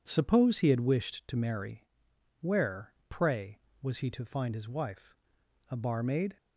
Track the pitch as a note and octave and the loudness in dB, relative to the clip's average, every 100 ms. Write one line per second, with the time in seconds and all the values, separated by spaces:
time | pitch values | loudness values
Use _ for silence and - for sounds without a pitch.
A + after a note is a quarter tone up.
0 | - - D3 A#3 A#3+ A3 D#3 B2+ B2 C3 | 0 0 4 6 6 4 4 4 4 2
1 | - - - B2 A#2 A2 G2+ A2 _ _ | 0 -12 -4 -2 0 -2 -6 -10 _ _
2 | _ _ _ _ E3 G3+ A#2 F#2+ A2+ _ | _ _ _ _ -2 0 0 -2 -12 _
3 | _ - E3 A#2 G2 - _ _ C3+ B2 | _ 0 0 0 -6 -16 _ _ -8 -4
4 | C3 - A#2 C3+ B2 A2 G#2+ C3 C3 F#2+ | -6 -6 -8 -4 -4 -4 -6 -6 -6 -8
5 | - _ _ _ _ _ _ B2 A#2+ A#2 | -20 _ _ _ _ _ _ -4 -2 0
6 | B2 D3+ G3 - _ | 0 0 -2 -8 _